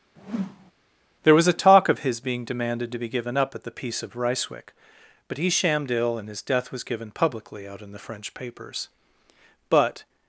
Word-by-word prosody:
There 155 -1 +9
was 170 +2 +5
a 175 - +6
talk 190 +2 +8
of - - +3
his 120 -4 -3
being 125 -2 -4
demanded 120 -1 -4
to 120 - -5
be 115 -1 -6
given 120 +1 -4
up 135 -1 +1
at - - -11
the - - -9
peace 120 -3 -6
of - - -12
Ryswick, 120 +1 -3 0.5
but - - -8
he 180 +4 0
shammed 150 -7 +2
ill, 120 0 0
and 105 -1 -10
his 105 -2 -8
death 125 -1 -2
was 125 -2 -7
given 115 -2 -7
publicly 110 -9 -3
out 100 +1 -13
in 100 -1 -15
the 100 - -13
French 105 -1 -10
papers. 125 -2 -9 0.8
But - - +3
120 Hz, 195 wpm, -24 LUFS, 115-135 Hz, 0.8 s, There